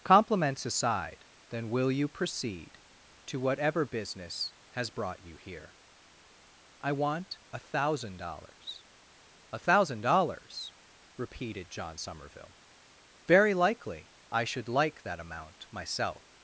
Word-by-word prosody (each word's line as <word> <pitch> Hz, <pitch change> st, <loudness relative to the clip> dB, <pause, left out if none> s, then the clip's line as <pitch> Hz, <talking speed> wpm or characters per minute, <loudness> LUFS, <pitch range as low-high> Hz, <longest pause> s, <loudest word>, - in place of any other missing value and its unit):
"Compliments 185 Hz, -9 st, +6 dB
aside, 120 Hz, -, 0 dB, 0.2 s
then, 115 Hz, -1 st, -6 dB
will 130 Hz, +3 st, +2 dB
you 145 Hz, +2 st, +1 dB
proceed 125 Hz, -, -5 dB, 0.5 s
to 140 Hz, -, -4 dB
whatever 150 Hz, +5 st, +2 dB
business 100 Hz, -, -5 dB, 0.2 s
has 125 Hz, -3 st, -3 dB
brought 90 Hz, -4 st, -6 dB
you 85 Hz, -4 st, -17 dB
here?" -, -, -15 dB, 1.1 s
"I 140 Hz, -, 0 dB
want 145 Hz, +5 st, -2 dB, 0.2 s
a -, -, -6 dB
thousand 135 Hz, -10 st, -1 dB
dollars." 85 Hz, -2 st, -11 dB, 0.7 s
"A -, -, -6 dB
thousand 175 Hz, -, +5 dB
dollars!" -, -, +1 dB, 0.4 s
repeated 105 Hz, -7 st, -8 dB
John 80 Hz, -1 st, -9 dB
Somerville. -, -, -11 dB, 0.7 s
"Very 200 Hz, +4 st, +9 dB
likely, 180 Hz, -, 0 dB, 0.2 s
I 115 Hz, 0 st, +2 dB
should 120 Hz, 0 st, -4 dB
like 150 Hz, +5 st, +2 dB
that 85 Hz, -1 st, -7 dB
amount 80 Hz, -1 st, -12 dB
myself. -, -, -4 dB
130 Hz, 115 wpm, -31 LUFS, 95-155 Hz, 1.1 s, Very